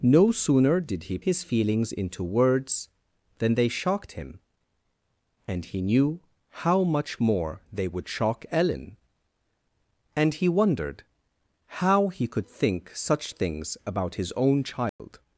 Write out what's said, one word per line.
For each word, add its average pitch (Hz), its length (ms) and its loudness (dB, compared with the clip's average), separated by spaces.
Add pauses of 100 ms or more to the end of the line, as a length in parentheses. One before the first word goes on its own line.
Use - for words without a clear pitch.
No 160 280 6
sooner 143 500 2
did 107 220 -6
he 92 160 -6
his - 240 -2
feelings 110 480 0
into 95 320 -6
words 127 640 0 (500)
than 113 160 2
they 120 140 2
shocked 190 440 -4
him, - 280 -12 (1040)
and 90 180 -4
he - 160 -6
knew 135 400 0 (300)
how 185 320 0
much 156 380 -2
more 92 400 0 (120)
they 98 140 -2
would 87 220 -6
shock 113 420 -2
Ellen, 131 460 -2 (1200)
and 151 180 2
he 180 140 0
wondered 165 560 0 (760)
how 196 300 4
he 131 180 -2
could - 220 -4
think 98 480 -2
such - 380 -2
things 78 420 -4 (100)
about 92 300 -4
his 90 180 -4
own 135 320 2
child. - 540 -8 (180)